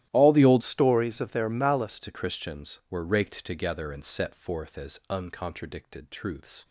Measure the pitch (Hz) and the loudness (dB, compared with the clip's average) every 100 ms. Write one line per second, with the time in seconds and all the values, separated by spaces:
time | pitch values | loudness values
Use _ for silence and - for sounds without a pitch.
0 | _ 123 143 151 135 127 - - 131 120 | _ 6 8 10 8 8 2 2 4 4
1 | 117 107 120 123 110 117 139 139 107 - | 0 -6 -6 -2 -2 0 0 0 -4 -10
2 | - - 90 - - 73 - - _ 90 | -14 -8 -6 -6 -8 -10 -12 -14 _ -8
3 | 82 104 101 - - 85 85 82 76 71 | 0 0 0 -6 -10 -6 -4 -4 -8 -8
4 | - - 90 _ - 82 78 - 71 - | -8 -4 -6 _ -8 -8 -8 -12 -12 -12
5 | _ 95 90 - 87 80 78 82 _ - | _ -8 -8 -10 -10 -10 -12 -12 _ -20
6 | 71 - 104 71 - - - | -16 -10 -8 -8 -12 -16 -14